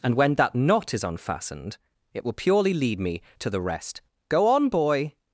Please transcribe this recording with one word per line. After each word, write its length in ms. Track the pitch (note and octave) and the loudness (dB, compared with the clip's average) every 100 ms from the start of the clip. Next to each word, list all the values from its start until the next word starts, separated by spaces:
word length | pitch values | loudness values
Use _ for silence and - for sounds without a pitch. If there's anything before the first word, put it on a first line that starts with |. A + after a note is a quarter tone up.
And 120 | B2+ | 0
when 200 | A#2 C#3+ | 2 2
that 200 | D3 C3+ | 4 2
knot 380 | B2 C#3+ G#3+ - | 2 2 2 0
is 100 | A2+ | -4
unfastened, 720 | F#2 E2 - E2 - D2 D#2 - _ _ _ | -4 -6 -6 -8 -8 -10 -12 -14 _ _ _
it 120 | - | -8
will 80 | A#2+ | -6
purely 400 | - - G3+ G3 | -2 2 4 2
lead 260 | F3 B2+ G2 | 0 0 0
me 220 | F#2 E2+ - _ | -4 -4 -12 _
to 100 | - | -4
the 120 | G2 | -4
rest.... 400 | F2+ E2 - - _ _ _ | -4 -6 -10 -16 _ _ _
Go 180 | D#3 G#3+ | 2 4
on, 220 | C#4 C#4+ | 4 2
boy." 440 | F#3 D3 C#3+ D3 _ _ | 2 2 0 -2 _ _